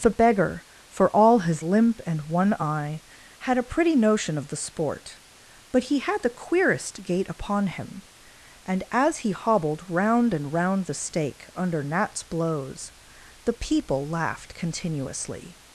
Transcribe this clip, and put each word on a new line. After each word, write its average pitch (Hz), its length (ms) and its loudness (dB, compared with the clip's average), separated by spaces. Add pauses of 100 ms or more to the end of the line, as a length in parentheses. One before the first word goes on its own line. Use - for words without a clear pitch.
The 233 80 6
beggar, 196 560 2 (240)
for - 260 2
all 220 240 8
his 165 240 -2
limp 214 460 2
and 160 160 -2
one 175 320 2
eye, 151 480 -4 (380)
had 254 180 0
a 247 60 -2
pretty 330 320 2
notion 214 420 2
of 139 80 -6
the 151 100 -8
sport, - 640 -6 (540)
but 254 120 4
he 285 140 0
had 392 260 -2
the - 60 0
queerest 277 760 0
gait 180 280 -2
upon 202 380 -2
him; 147 340 -10 (640)
and 190 260 -2
as 277 260 2
he 214 140 -2
hobbled 160 560 0
round 220 460 2
and 147 180 -4
round 180 320 0
the 147 100 -6
stake - 520 -4 (100)
under 170 260 -2
Nat's 160 420 -4
blows 160 680 -6 (540)
the 233 80 0
people 160 520 -2
laughed 160 480 -4
continuously. 160 1000 -6 (180)